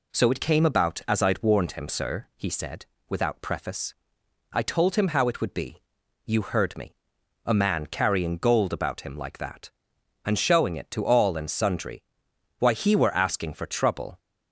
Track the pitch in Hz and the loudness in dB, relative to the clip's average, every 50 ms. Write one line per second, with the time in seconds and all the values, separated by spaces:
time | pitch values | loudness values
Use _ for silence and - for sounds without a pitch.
0 | _ _ - - 127 117 131 - - - 156 156 160 156 127 98 87 85 - - | _ _ 0 2 2 4 2 0 0 2 2 4 4 4 4 2 2 2 -2 -6
1 | - - 110 101 104 95 95 - - 110 107 101 90 82 - 73 71 73 - - | -2 -2 0 2 2 2 2 2 4 4 4 4 2 0 -4 -8 -8 -8 -6 -4
2 | 76 58 76 98 117 _ _ _ - 90 - - 82 69 71 - - _ _ _ | -4 -4 -4 -6 -8 _ _ _ -6 -6 -4 -4 -6 -8 -8 -12 -16 _ _ _
3 | _ _ 98 90 95 78 - _ - - 92 82 - - 95 - - - - _ | _ _ -2 -2 -2 -2 -4 _ -6 -6 -6 -4 -6 -10 -8 -8 -10 -10 -12 _
4 | _ _ _ _ _ _ _ _ _ _ - 123 117 - - 165 170 185 - 220 | _ _ _ _ _ _ _ _ _ _ -4 -2 -2 0 0 0 0 2 2 0
5 | 202 180 147 143 127 123 117 - 120 98 _ 90 76 65 71 - _ _ _ _ | 0 2 2 2 2 0 0 -2 -4 -4 _ -6 -6 -6 -10 -18 _ _ _ _
6 | _ _ _ _ _ - 110 110 101 - - 113 101 90 - 76 60 - _ _ | _ _ _ _ _ 0 0 0 0 0 0 0 0 0 -2 -10 -12 -12 _ _
7 | _ _ _ _ _ _ _ _ _ - 110 101 98 98 87 80 76 - - - | _ _ _ _ _ _ _ _ _ 0 2 2 2 2 0 -2 -4 -6 -4 -2
8 | 131 110 101 95 87 85 85 85 - 120 120 113 101 90 85 76 82 71 64 - | 0 2 2 2 0 0 -2 0 2 2 4 4 2 0 -2 -2 -4 -4 -4 -6
9 | - 76 69 73 69 69 - - 73 67 - - - - _ _ _ _ _ _ | -10 -10 -8 -8 -10 -10 -8 -10 -10 -10 -10 -16 -20 -20 _ _ _ _ _ _
10 | _ _ _ _ _ 104 104 101 - - 175 170 143 95 85 73 - _ - 110 | _ _ _ _ _ -2 -2 0 2 4 4 4 4 2 -2 -6 -8 _ -6 -4
11 | - 98 123 123 107 98 85 80 76 76 - - 110 101 92 85 - 64 57 - | 2 4 4 4 4 2 0 -2 -6 -6 -4 -2 0 0 0 -2 -4 -10 -12 -12
12 | _ _ _ _ _ _ _ _ _ _ _ _ 127 120 117 - - 202 214 180 | _ _ _ _ _ _ _ _ _ _ _ _ 2 2 2 2 2 2 4 4
13 | 127 107 - 90 95 92 - - - 78 78 - - - - - - 123 92 - | 4 2 2 2 0 0 0 -4 -6 -8 -6 -6 -8 -8 -4 0 0 0 0 -2
14 | 60 50 92 _ _ _ _ _ _ _ | -10 -10 -12 _ _ _ _ _ _ _